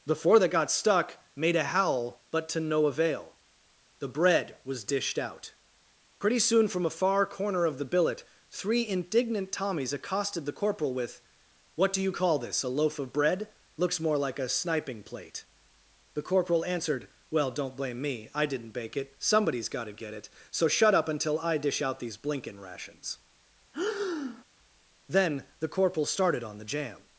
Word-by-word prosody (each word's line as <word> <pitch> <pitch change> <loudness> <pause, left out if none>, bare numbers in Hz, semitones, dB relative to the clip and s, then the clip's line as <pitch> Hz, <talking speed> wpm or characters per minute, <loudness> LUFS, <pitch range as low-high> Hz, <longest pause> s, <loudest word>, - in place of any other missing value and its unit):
The 155 +2 +2
four 170 +9 +7
that 180 -4 +4
got 165 -3 +2
stuck 185 -6 +3 0.2
made 165 +4 +2
a 160 -3 +3
howl, 130 -11 +1
but 160 0 -1
to 165 - -1
no 155 -1 +2
avail. 160 +3 -1 0.6
The 140 - -5
bread 165 +7 +3
was 130 -4 -5
dished 135 +5 0
out. - - -7 0.6
Pretty 220 +4 +2
soon 225 -1 +6
from 180 -3 -2
a 165 - -1
far 195 +1 +3
corner 190 -3 -1
of 155 -5 -1
the 145 - -4
billet, 175 +5 +1 0.3
three 230 +3 0
indignant 200 +2 0
Tommies 180 -11 -2
accosted 190 +3 -3
the 145 - -4
Corporal 160 -10 -1
with, 125 -2 -5 0.5
"What 195 +3 +2
do 190 - +2
you 190 0 +1
call 175 -5 +2
this, 120 - -1
a 125 - -3
loaf 150 +4 0
of 135 -3 -6
bread? 165 +9 +1 0.3
Looks 180 +1 +1
more 155 -2 +1
like 140 -1 -2
a 130 -2 -2
sniping 140 - -1
plate." - - -11 0.7
The 150 - -3
Corporal 175 -3 +2
answered: 165 -7 -2 0.2
"Well, 150 -4 +1
don't 130 -1 -5
blame 130 -2 -5
me, 130 -7 -4
I 150 +1 +2
didn't 125 -6 -6
bake 115 +1 -7
it, 135 0 -5
somebody's 210 - +2
got 120 - -5
to 105 - -11
get 105 0 -10
it, 105 - -12 0.2
so 165 - +2
shut 215 +6 +6
up - - +3
until 155 0 0
I 165 -1 0
dish 145 -1 -1
out 135 -3 -2
these 115 -4 -7
blinkin' 135 -6 -5
rations." 95 -3 -9 1.9
Then 175 -8 +2
the 160 - -3
Corporal 180 -4 +1
started 175 -7 +1
on 105 -3 -10
the 110 - -13
jam. 125 -2 -5
155 Hz, 180 wpm, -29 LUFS, 135-185 Hz, 1.9 s, four